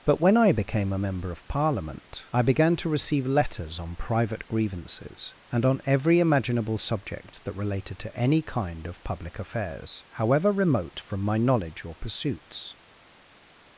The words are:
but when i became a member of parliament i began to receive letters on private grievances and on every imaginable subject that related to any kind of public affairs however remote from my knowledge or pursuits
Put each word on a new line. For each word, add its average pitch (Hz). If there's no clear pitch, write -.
but 143
when 185
i 226
became 104
a 98
member 95
of -
parliament 127
i 123
began 156
to -
receive 143
letters 131
on 85
private 113
grievances -
and 117
on 131
every 139
imaginable 120
subject -
that 98
related 98
to -
any 139
kind 85
of 87
public 87
affairs 90
however 143
remote 165
from -
my 104
knowledge 113
or 82
pursuits -